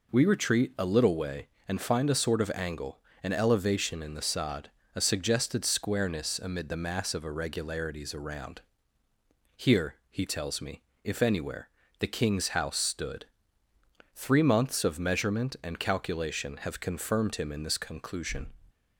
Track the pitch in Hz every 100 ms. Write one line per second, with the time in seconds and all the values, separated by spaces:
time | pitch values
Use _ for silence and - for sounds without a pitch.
0 | _ 120 175 196 - 117 127 - 92 107
1 | 117 80 73 71 - _ - 95 - 120
2 | 147 135 - 113 98 - 90 78 67 -
3 | _ _ 92 87 113 113 98 101 - 85
4 | 78 76 - 90 78 71 - _ _ -
5 | - 101 90 117 - 113 - - - 101
6 | 95 80 - - 92 90 76 82 85 90
7 | - 87 78 76 80 80 78 80 82 76
8 | 71 76 76 73 67 - _ _ _ _
9 | _ _ _ _ _ _ - 107 76 -
10 | _ - 95 - 73 - 71 71 _ _
11 | - - 120 95 69 64 - _ _ _
12 | 101 - 113 98 - 87 73 - - -
13 | 71 67 - _ _ _ _ _ _ _
14 | - - - 139 156 110 135 - 95 80
15 | 87 90 107 107 127 - 85 82 - 95
16 | - 82 80 - 71 71 90 - - 87
17 | - 110 110 - 76 73 78 - - 80
18 | - 90 78 - - - - _ _